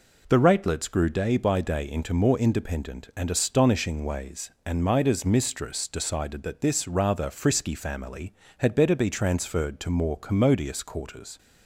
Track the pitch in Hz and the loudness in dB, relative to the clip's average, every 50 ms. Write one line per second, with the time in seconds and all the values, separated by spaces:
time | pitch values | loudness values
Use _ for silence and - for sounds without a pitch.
0 | _ _ _ _ _ - 131 123 127 175 196 196 196 92 80 76 - - - 98 | _ _ _ _ _ 2 4 6 8 6 6 4 2 0 0 0 -4 -2 2 2
1 | 85 82 78 92 98 113 123 120 - 101 98 92 85 85 80 76 73 67 71 80 | 2 4 2 0 0 2 0 2 2 2 2 2 0 -2 -2 -2 -4 -4 -4 -4
2 | 76 - 87 87 95 123 131 - 120 113 104 107 - - 85 78 69 69 64 64 | -2 0 2 4 4 4 4 4 2 2 2 0 -2 -2 -6 -6 -6 -8 -12 -14
3 | - - _ - 90 87 90 - - - - 131 131 127 107 90 - 90 78 76 | -16 -14 _ -6 -4 -2 -2 -2 -2 0 2 4 4 4 4 2 0 -4 -4 -4
4 | 73 73 71 67 67 65 64 - - - _ _ _ - 85 85 87 92 117 135 | -4 -4 -6 -6 -8 -12 -14 -14 -16 -16 _ _ _ -4 -2 0 2 2 2 2
5 | 139 139 113 82 - 90 104 127 123 - - - - 60 - - - - - 80 | 2 2 0 0 2 2 2 2 2 0 -6 -8 -10 -8 -8 -8 -8 -8 -6 -6
6 | - - - 78 73 73 73 71 - 90 - _ - 151 147 - - 95 87 92 | -6 -4 -4 -4 -4 -6 -8 -8 -8 -10 -6 _ -2 0 0 -2 -4 -2 -2 0
7 | 98 101 101 85 78 67 - - - 143 139 - - - 78 - - 76 69 67 | 2 2 0 0 -4 -6 -6 0 0 2 2 2 -2 -4 -8 -6 -6 -8 -8 -8
8 | 65 64 65 67 80 98 _ _ _ - _ _ - 120 - 139 156 165 175 131 | -10 -12 -12 -12 -12 -12 _ _ _ -20 _ _ -2 0 4 4 4 4 4 0
9 | 120 101 - - 107 92 90 87 - - - 87 76 73 69 - - 90 87 85 | 0 -2 0 0 0 0 0 0 -2 -2 -2 -2 -2 -2 -6 -8 -4 -2 0 0
10 | 82 80 73 - - - 98 98 117 139 139 87 76 67 64 - - - - 80 | 0 0 -2 -6 -4 -2 0 2 4 4 4 2 0 -6 -8 -10 -12 -8 -10 -10
11 | 69 - - 58 62 - - _ _ _ _ _ _ | -10 -10 -16 -18 -18 -18 -20 _ _ _ _ _ _